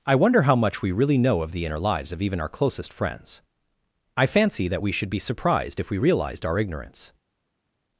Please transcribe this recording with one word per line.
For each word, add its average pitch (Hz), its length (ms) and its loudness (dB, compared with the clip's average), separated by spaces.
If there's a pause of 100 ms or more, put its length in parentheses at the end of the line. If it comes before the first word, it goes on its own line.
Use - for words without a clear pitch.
"I 139 100 4
wonder 202 280 6
how 135 120 6
much 113 260 2
we 98 100 0
really 135 260 2
know 120 240 4
of 80 100 -4
the 87 140 -4
inner 78 140 -4
lives 85 320 -2
of 85 100 -6
even 95 200 -2
our 78 80 -6
closest - 420 -2
friends? - 500 -8 (760)
I 131 80 4
fancy 196 420 0
that 90 160 -2
we 101 100 0
should 98 180 -4
be 101 100 -2
surprised 113 640 -2
if - 100 -6
we 101 80 -2
realized 95 480 -2
our 82 140 0
ignorance!" 82 540 -6 (880)